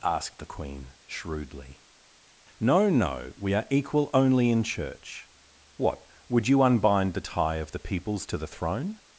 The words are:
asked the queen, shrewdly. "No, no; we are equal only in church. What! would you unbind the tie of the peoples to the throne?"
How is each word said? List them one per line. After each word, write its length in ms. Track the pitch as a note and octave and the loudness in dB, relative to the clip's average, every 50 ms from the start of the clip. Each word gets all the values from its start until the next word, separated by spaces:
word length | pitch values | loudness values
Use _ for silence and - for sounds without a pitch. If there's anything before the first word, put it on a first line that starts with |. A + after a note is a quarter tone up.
| - | 0
asked 360 | F2 E2 D#2 - - - - | 0 -2 0 -4 -8 -12 -14
the 60 | - | -14
queen, 460 | - - - D#2 C#2+ C#2 C#2 C2+ C2 - _ _ | -12 -10 -8 -8 -8 -8 -10 -12 -14 -18 _ _
shrewdly. 760 | - - - - F2 D#2 D2+ D2+ C#2 D2 C#2+ C2+ C2 C#2 - _ _ _ _ _ _ _ _ _ _ _ _ _ - - - | -14 -14 -10 -8 -6 -6 -6 -6 -8 -12 -14 -14 -16 -18 -20 _ _ _ _ _ _ _ _ _ _ _ _ _ -20 -8 -2
"No, 300 | A2 A#2 D3+ F#3 G#3+ G#3 | 2 2 4 4 4 4
no; 440 | F3 B2 F#2+ D2 C2 B1+ B1 C2 - | 4 2 2 0 -2 -6 -10 -12 -12
we 160 | - G2 G2 G2 | -6 -2 0 0
are 140 | G#2 A2+ - | 0 0 0
equal 400 | C3+ C#3+ C#3 - - D3+ D3 - - | -2 -2 0 0 0 0 0 2 2
only 360 | C3 C3+ C3 C3 B2+ A#2+ A#2+ | 4 4 6 4 4 4 4
in 140 | A#2 A2+ A2 | 4 2 0
church. 680 | - - - D#2 C#2 C#2 - - - - - - _ _ _ _ _ _ _ _ _ _ | -2 -4 -6 -6 -8 -8 -12 -16 -16 -16 -16 -18 _ _ _ _ _ _ _ _ _ _
What! 280 | - C3 F2+ - - - - - - - - | -2 0 0 0 -2 -14 -20 -20 -20 -8 0
would 180 | A#2+ A#2+ G#2 | 0 2 4
you 140 | A#2 C#3 C3+ | 6 6 6
unbind 520 | C3+ B2+ B2 A2 - G#2+ G2+ G2 F#2+ F#2+ F2 | 6 6 4 4 4 4 4 4 2 0 -2
the 80 | G2 | -4
tie 360 | - - - F2+ D#2 D#2+ D#2+ | -8 -4 -2 0 0 0 0
of 160 | D#2+ D#2+ - | -4 -6 -6
the 80 | - F2 | -8 -10
peoples 460 | - - G2+ F2 - G#2+ G#2 F#2+ - | -6 -4 -6 -4 -4 -4 -6 -6 -6
to 100 | - - | -6 -6
the 100 | D#2+ D#2 | -6 -6
throne?" 520 | - - - - E2 F2+ A2+ D3 G3+ A3 G#3+ _ _ _ | -8 -8 -6 -4 -4 -2 -4 -6 -8 -8 -10 _ _ _